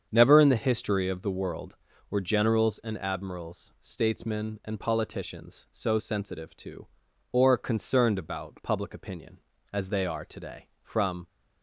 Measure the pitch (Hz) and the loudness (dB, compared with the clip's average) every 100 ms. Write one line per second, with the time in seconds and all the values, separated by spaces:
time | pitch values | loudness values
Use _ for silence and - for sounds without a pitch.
0 | _ 110 120 151 147 123 131 120 - 98 | _ 6 8 8 8 4 2 0 0 0
1 | 92 92 104 92 92 80 82 - _ _ | 0 -2 -2 -2 -2 -4 -8 -16 _ _
2 | _ 104 92 104 107 113 110 - 113 107 | _ -4 0 2 4 4 2 0 -8 -6
3 | 95 95 95 90 82 87 - _ - - | -4 -4 -4 -6 -8 -12 -18 _ -18 -2
4 | 113 110 113 107 107 107 - 107 - 113 | 0 0 -4 -4 -4 -8 -8 -4 0 0
5 | 110 104 - 87 - - - - 117 110 | -2 -6 -8 -12 -14 -18 -20 -4 0 0
6 | - 107 98 82 80 - - 80 - _ | 0 -4 -4 -8 -10 -12 -14 -14 -16 _
7 | _ _ _ 127 131 127 - 113 - 131 | _ _ _ 2 4 4 0 -2 2 2
8 | 120 95 80 80 78 - - 104 101 87 | 4 0 -4 -8 -8 -12 -4 -2 -2 -8
9 | - 90 71 - _ _ _ 101 95 98 | -10 -10 -12 -20 _ _ _ -6 -2 -2
10 | 92 78 87 95 78 - - _ _ 110 | 0 -4 -8 -12 -12 -14 -18 _ _ 0
11 | 98 87 87 _ _ _ | 0 -4 -12 _ _ _